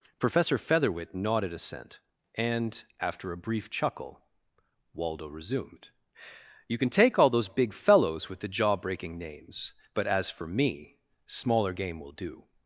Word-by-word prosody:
Professor 170 -1 +3
Featherwit 90 - 0
nodded 105 0 0
assent, 85 - -5 0.4
and, 115 0 -2 0.2
after 95 - -4
a 85 - -7
brief 110 +4 -4
chuckle, - - -4 0.7
Waldo 80 -2 -5
resumed: 80 +1 -7 0.8
"You 115 - -2
can 130 0 +1
take 225 - +6
all - - +9
those 120 -5 +1
big 120 +1 +1
fellows 175 - +5
with 95 0 -11
the 105 - -5
jaw 105 +1 +2
breaking 90 -2 -6
names, 80 -3 -6 0.2
but - - -1
as - - +2
for 85 - -9
me, 95 - -2 0.3
smaller 110 -6 +1
game 90 -3 -6
will 70 -1 -14
do. 70 - -11
95 Hz, 145 wpm, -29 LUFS, 85-115 Hz, 0.8 s, all